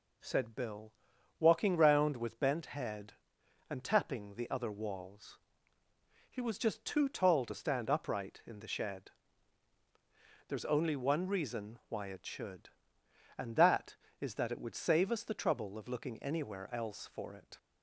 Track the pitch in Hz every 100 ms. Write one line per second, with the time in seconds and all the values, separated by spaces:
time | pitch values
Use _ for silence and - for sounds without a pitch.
0 | _ _ - 143 120 113 117 104 110 _
1 | _ _ _ _ 160 165 202 170 156 147
2 | 151 131 117 - 139 160 160 147 120 107
3 | 107 - _ _ _ _ _ 135 - 214
4 | - 120 104 101 120 127 117 104 107 95
5 | 92 104 - - _ _ _ _ _ _
6 | _ _ _ - 240 208 226 - - 294
7 | 277 - 185 151 120 101 - 131 110 151
8 | - 107 95 - - 107 104 - 107 95
9 | - _ _ _ _ _ _ _ _ _
10 | _ _ - - _ 131 - 151 165 143
11 | 127 151 185 196 131 113 104 117 _ 107
12 | 98 95 - - 110 92 - _ _ _
13 | _ _ - - 120 113 175 135 - -
14 | _ _ 131 - 117 117 120 - - 160
15 | 190 233 - - 190 123 104 104 107 123
16 | 110 110 139 160 113 95 95 120 113 101
17 | - - 98 101 _ - _ _